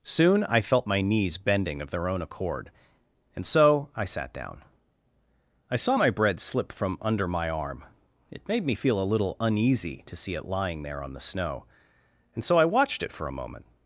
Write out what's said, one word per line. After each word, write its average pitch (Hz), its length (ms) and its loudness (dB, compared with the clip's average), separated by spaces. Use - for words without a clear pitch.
Soon 190 420 4
I 113 160 4
felt 123 260 2
my 101 140 2
knees 98 360 2
bending 92 440 0
of 71 100 -8
their 87 160 -2
own 92 140 -2
accord 80 500 -6
and 92 120 -6
so 147 500 4
I 110 80 -4
sat 71 300 -4
down. 50 280 -10
I 127 80 -2
saw 254 200 2
my 175 140 4
bread 104 300 2
slip - 320 -2
from 92 280 -4
under 107 280 0
my 85 200 -2
arm. 76 360 -6
It - 160 -14
made 208 180 -2
me 127 80 0
feel 107 320 0
a 95 80 0
little 104 300 0
uneasy 110 640 0
to - 100 -12
see 90 200 -2
it 78 100 -8
lying 92 380 -4
there 71 200 -8
on 67 100 -10
the 65 60 -12
snow. 76 460 -6
And 117 100 -6
so 175 120 4
I 160 80 6
watched 208 380 0
it - 80 -6
for 78 160 -8
a 67 60 -6
moment. 64 340 -10